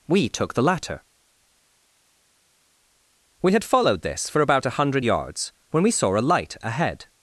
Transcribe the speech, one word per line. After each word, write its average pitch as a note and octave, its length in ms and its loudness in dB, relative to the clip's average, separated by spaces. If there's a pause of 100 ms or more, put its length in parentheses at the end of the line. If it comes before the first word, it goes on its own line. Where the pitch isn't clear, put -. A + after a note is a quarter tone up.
We D#3 220 2
took - 260 -4
the A#2+ 80 2
latter. D#3+ 400 -2 (2500)
We F#3 100 4
had G#3+ 120 2
followed B2 360 2
this - 280 -6
for D3+ 120 0
about C#3 240 2
a B2 120 -2
hundred C#3 280 0
yards E2+ 500 -2 (180)
when D#3+ 120 2
we A3+ 80 4
saw G2+ 260 0
a A2 80 0
light C#3 380 -2
ahead. A2+ 460 -6 (140)